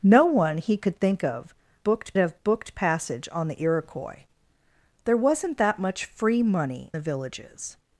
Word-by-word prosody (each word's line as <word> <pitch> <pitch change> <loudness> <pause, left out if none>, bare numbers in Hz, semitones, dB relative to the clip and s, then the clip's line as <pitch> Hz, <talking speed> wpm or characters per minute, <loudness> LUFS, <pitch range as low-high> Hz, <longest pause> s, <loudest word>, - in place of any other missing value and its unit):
No 235 +10 +10
one 220 - +3
he 210 +6 0
could 195 -3 -3
think 195 0 +1
of 165 0 -4 0.3
booked 215 -1 -1
have 180 -2 +1
booked 220 +2 -1
passage 160 - -2
on 165 -1 -3
the 150 -1 -8
Iroquois. 160 -1 -3 0.8
There 235 0 +4
wasn't 300 +5 +1
that 210 -2 +2
much 190 0 -3
free 230 +1 +1
money 160 - -1
the 160 - -6
villages. 135 -4 -8
190 Hz, 160 wpm, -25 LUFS, 160-225 Hz, 0.8 s, No